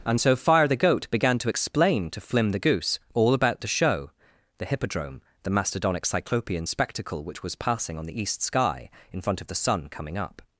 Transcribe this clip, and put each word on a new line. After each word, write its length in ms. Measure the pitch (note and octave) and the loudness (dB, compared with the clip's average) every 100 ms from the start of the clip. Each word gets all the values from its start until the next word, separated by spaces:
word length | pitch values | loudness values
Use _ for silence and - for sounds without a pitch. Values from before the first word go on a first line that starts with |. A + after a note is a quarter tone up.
And 140 | - A#2 | 0 2
so 180 | C3+ C3 | 4 4
Fire 300 | - D#3+ D3 | 6 6 6
the 100 | C3 | 4
Goat 320 | F#3 A#2 - | 4 2 0
began 280 | A2+ C3 B2 | 2 2 2
to 100 | A#2+ | 0
explain 640 | - - C#3+ F3+ C3 E2 | -2 -2 2 4 2 -2
to 100 | - | -8
Flim 300 | - A#2+ G#2+ | 0 2 2
the 80 | G2 | 2
Goose 400 | D#3 G2 - - _ | 2 0 -2 -6 _
all 200 | A#2 A2+ | 2 4
about 280 | C3 B2 A2 | 4 2 0
the 60 | - | -6
show, 440 | - D#3+ E2+ C#2 _ _ _ _ _ | 0 2 0 -4 _ _ _ _ _
the 60 | |
hippodrome, 560 | F#2 C#3 A2 F2 D2 B2 _ _ | -4 -2 -2 -4 -6 -12 _ _
the 80 | G2+ | 0
mastodonic 540 | G2+ F#2+ G2 F#2+ F2 | 0 0 -2 0 0
cyclopean 640 | - F#2 - A#2+ - F2 | -2 -4 -2 -2 -2 -4
spectacle 580 | E2 - - - - D#2+ | -4 -4 -4 -4 -8 -8
which 200 | D#2 - | -8 -8
was 120 | F2+ | -10
passing 420 | - - A#2 - D#2+ | -4 -2 -2 -4 -6
on 80 | |
the 140 | E2 - | -6 -6
east 220 | G2+ - | -6 -6
sky 480 | - C3+ A2 B1+ - - - | -2 0 0 -2 -12 -20 -12
in 100 | F2+ | -6
front 200 | G#2 F#2+ | -2 -2
of 60 | E2 | -4
the 80 | |
sun 320 | F2 - G2+ D2 | -4 -2 -2 -4
coming 280 | - D#2 F#2 | -10 -8 -6
up. 240 | F2+ - - | -6 -10 -20